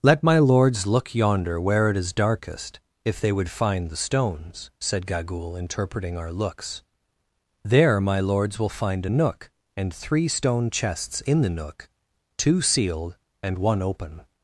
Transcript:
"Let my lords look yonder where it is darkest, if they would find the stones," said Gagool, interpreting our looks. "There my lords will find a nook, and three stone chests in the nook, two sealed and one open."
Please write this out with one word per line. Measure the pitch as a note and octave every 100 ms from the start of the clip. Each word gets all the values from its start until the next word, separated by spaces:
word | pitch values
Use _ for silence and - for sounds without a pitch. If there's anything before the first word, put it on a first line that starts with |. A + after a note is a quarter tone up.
"Let | C3+ D3+
my | D#3+ D#3+
lords | C#3 B2+ C3 A2+ F#2+
look | A#2+ -
yonder | A2+ G#2 G2+ E2+ E2+
where | F#2 G#2 G#2+
it |
is | G2 F2
darkest, | - G#2+ A2+ - D#2+ - - _ _
if | A2+ -
they | A2
would | G2 F2+
find | - A2 F#2+ F2
the | D#2+
stones," | - C3+ A#2+ D#2 E2 - - _
said | - G2
Gagool, | F#2 E2+ E2+ F2 E2+
interpreting | F2+ F2 - G2 A2+ F#2 F2
our | E2
looks. | F2 G2+ - - - _ _ _ _ _ _ _ _
"There | G#2 B2+ D#3+ G#2
my | G2 G2
lords | F#2+ G2 G#2 G2+
will | G#2+
find | - G#2 F#2+
a | F#2
nook, | B2+ D#3 - - _ _ -
and | F#2+
three | - - D3+ E3
stone | - C3 A#2+ A#2
chests | - G#2+ E2 - -
in | - D#3
the | A2
nook, | E2 D2+ - - _ _ _ _ -
two | D3 F3
sealed | - C#3+ F#2+ D#2+ E2+ - _ _
and | G2 F#2
one | G2+ G#2
open." | F#2+ F#2+ E2 D#2 - _